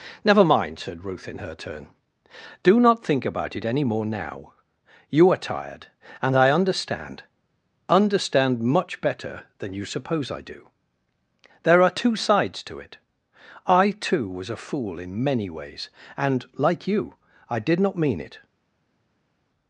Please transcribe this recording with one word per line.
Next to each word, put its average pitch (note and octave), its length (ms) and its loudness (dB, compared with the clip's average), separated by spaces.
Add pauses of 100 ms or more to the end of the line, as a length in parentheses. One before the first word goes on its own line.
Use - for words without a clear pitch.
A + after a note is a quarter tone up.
(240)
Never G#3 200 6
mind," G#2 360 2
said F2+ 260 -12
Ruth F#2+ 220 -8
in D#2+ 100 -10
her E2+ 160 -10
turn." D2+ 360 -12 (720)
Do G#3 160 6
not A#3 260 4
think C#3+ 180 0
about E2+ 320 -4
it G#2 100 -6
any B2+ 180 0
more A2 200 0
now; D#2+ 500 -8 (580)
you E3 180 6
are D3+ 80 2
tired, C#2+ 500 -10 (360)
and C3 120 2
I C3 140 6
understand; F#2 720 -2 (680)
understand D#3+ 720 2
much C#3+ 380 0
better - 440 -4 (160)
than F#2+ 140 -8
you G2+ 120 -6
suppose D3 460 -6
I C#2+ 100 -8
do. - 280 -18 (920)
There F3 220 6
are F3+ 80 4
two A#3+ 240 0
sides E3 480 0
to D2 160 -12
it; - 180 -18 (680)
I, F#3+ 240 4
too, E3+ 360 -2
was F#2 220 -8
a A#2 60 -4
fool G#2+ 420 -6
in F#2 260 -6
many A#2 280 -2
ways, D2 380 -12 (280)
and, C#3 360 -2
like D#3+ 340 0
you, F#3 260 -2 (340)
I A#2 120 -4
did D#3+ 200 0
not G3 160 2
mean C#3+ 240 0
it." - 200 -14 (1300)